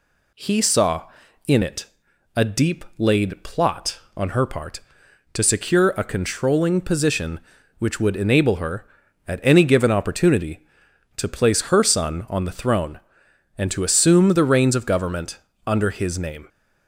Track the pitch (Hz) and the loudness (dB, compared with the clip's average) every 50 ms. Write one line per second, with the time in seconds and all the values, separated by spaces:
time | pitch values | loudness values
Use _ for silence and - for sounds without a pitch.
0 | _ _ _ _ _ _ _ - - - 208 214 214 - - 120 104 87 82 80 | _ _ _ _ _ _ _ -10 -4 -2 0 0 0 2 2 2 2 2 0 -4
1 | - - - - _ _ _ _ _ - 143 117 95 73 - - - _ _ _ | -8 -14 -20 -20 _ _ _ _ _ 0 2 2 2 -2 -8 -12 -16 _ _ _
2 | _ _ _ _ _ _ _ 117 113 110 101 127 147 170 175 - - - - - | _ _ _ _ _ _ _ -2 -2 0 0 0 0 0 -2 -6 -12 -20 -8 -2
3 | 110 110 107 104 104 95 90 - _ - - - 170 123 82 - - - - - | 0 2 2 2 0 -2 -6 -12 _ -10 -4 -2 -2 -2 -2 -4 -10 -10 -12 -12
4 | _ _ _ - 101 90 101 123 131 - - 80 76 82 - - - _ _ _ | _ _ _ -6 -6 -4 -2 -2 -4 -2 -6 -12 -12 -12 -14 -18 -20 _ _ _
5 | _ _ _ _ _ _ _ - 110 - 113 101 - - 175 175 185 190 - - | _ _ _ _ _ _ _ -2 0 0 0 -2 -2 0 2 2 2 2 0 -2
6 | 101 - - 98 90 - - - - 131 147 156 170 170 180 180 180 - 175 151 | -6 -4 -4 -6 -6 -6 -6 -2 0 0 2 2 2 0 0 -2 -2 -2 -2 0
7 | 147 156 - - 85 80 82 - _ _ _ _ _ _ _ _ 113 113 - - | 0 0 0 -2 -6 -6 -8 -10 _ _ _ _ _ _ _ _ -4 -4 -2 0
8 | 110 104 95 92 101 104 123 151 156 127 98 82 82 80 87 104 - _ _ _ | 0 0 0 0 0 4 4 4 4 2 0 0 -4 -8 -8 -10 -12 _ _ _
9 | _ _ _ _ _ - 85 - - 127 147 175 170 135 139 127 123 117 110 101 | _ _ _ _ _ -10 -10 -2 2 6 6 6 6 6 4 4 4 2 2 0
10 | - 101 90 - - 175 147 98 85 78 80 - _ _ _ _ _ _ _ _ | 0 -2 -4 2 2 2 2 2 -2 -6 -10 -14 _ _ _ _ _ _ _ _
11 | _ _ _ - - 98 - - 123 117 107 - - - 180 202 - - - 95 | _ _ _ -8 -8 -8 -2 0 2 2 2 0 0 2 2 2 2 2 0 0
12 | 82 78 78 85 - - 98 95 92 85 - - - 127 117 98 82 73 76 - | -2 -4 -4 -8 -8 -6 -4 -4 -4 -4 -6 -4 -2 0 0 0 -2 -6 -10 -18
13 | _ _ _ _ _ _ _ _ _ _ _ - 98 92 - 98 92 87 - - | _ _ _ _ _ _ _ _ _ _ _ -6 -4 -4 -2 -4 -2 0 0 2
14 | - 165 175 175 185 196 185 170 156 131 135 131 131 127 123 127 - - 95 90 | 4 6 6 6 6 4 4 2 2 4 4 4 4 2 0 -2 -2 -2 -2 -2
15 | 92 87 90 87 82 - - - _ _ _ _ _ 117 107 107 104 101 - - | -2 -4 -6 -6 -8 -10 -14 -20 _ _ _ _ _ -2 0 0 0 -2 -2 -4
16 | 98 90 85 92 90 80 76 76 76 - _ _ _ _ _ _ _ | -6 -6 -4 -6 -8 -8 -10 -12 -18 -20 _ _ _ _ _ _ _